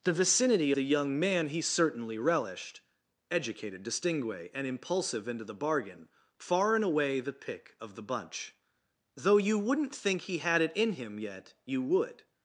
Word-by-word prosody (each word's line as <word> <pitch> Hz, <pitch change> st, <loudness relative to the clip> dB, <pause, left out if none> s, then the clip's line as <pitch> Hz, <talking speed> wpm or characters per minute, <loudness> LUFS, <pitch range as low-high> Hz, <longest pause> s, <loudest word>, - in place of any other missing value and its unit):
The 180 Hz, -, +3 dB
vicinity 185 Hz, -, +5 dB
the 135 Hz, -, +1 dB
young 145 Hz, 0 st, +1 dB
man 175 Hz, -3 st, +2 dB
he 165 Hz, +3 st, -3 dB
certainly 120 Hz, -10 st, +1 dB
relished, 165 Hz, +9 st, -1 dB, 0.5 s
educated, 95 Hz, -3 st, -4 dB
distingué 120 Hz, -, -3 dB
and 135 Hz, 0 st, -3 dB
impulsive 130 Hz, -, -3 dB
into 115 Hz, -2 st, -6 dB
the 105 Hz, -, -10 dB
bargain, 100 Hz, -, -3 dB, 0.3 s
far 200 Hz, +5 st, +2 dB
and 220 Hz, -1 st, +2 dB
away 145 Hz, -6 st, +1 dB
the 140 Hz, +2 st, -6 dB
pick 140 Hz, -, -11 dB
of -, -, -12 dB
the -, -, -12 dB
bunch -, -, -6 dB, 0.6 s
though 200 Hz, +3 st, +5 dB
you 210 Hz, +1 st, +3 dB
wouldn't 275 Hz, +6 st, 0 dB
think 190 Hz, -3 st, -1 dB
he 175 Hz, -4 st, -4 dB
had 170 Hz, +1 st, +3 dB
it 160 Hz, 0 st, +2 dB
in 220 Hz, +1 st, +2 dB
him 110 Hz, -, -9 dB
yet 100 Hz, -3 st, -10 dB
you 265 Hz, 0 st, -2 dB
would. 405 Hz, -, 0 dB
160 Hz, 170 wpm, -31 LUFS, 130-200 Hz, 0.6 s, vicinity